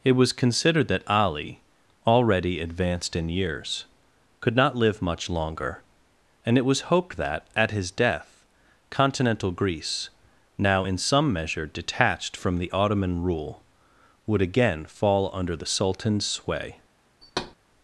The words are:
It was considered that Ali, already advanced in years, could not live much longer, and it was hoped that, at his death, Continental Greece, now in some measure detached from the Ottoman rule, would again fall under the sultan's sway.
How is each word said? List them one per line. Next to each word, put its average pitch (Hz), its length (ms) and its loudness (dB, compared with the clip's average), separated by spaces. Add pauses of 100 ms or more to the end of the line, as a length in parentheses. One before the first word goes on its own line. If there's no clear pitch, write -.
It 131 100 6
was 127 200 6
considered 143 540 2
that 92 180 0
Ali, 98 560 0 (460)
already 95 520 4
advanced 85 560 -4
in 82 140 -2
years, 82 560 -4 (540)
could 117 160 -2
not 131 200 2
live 113 240 2
much 85 300 -4
longer, 80 540 -4 (600)
and 120 140 2
it 127 80 2
was 135 240 0
hoped 180 280 0
that, 78 380 -4
at 110 140 2
his 101 220 -4
death, - 560 -4 (420)
Continental 123 600 0
Greece, 90 580 -4 (480)
now 98 280 4
in 92 120 -2
some 139 360 2
measure 80 320 -4
detached - 720 -2
from 87 200 0
the 90 140 -4
Ottoman 95 520 0
rule, 80 380 -4 (640)
would 107 140 0
again 92 460 2
fall 98 480 0
under 87 220 -2
the 85 100 -10
sultan's 101 580 0
sway. - 560 -6 (1040)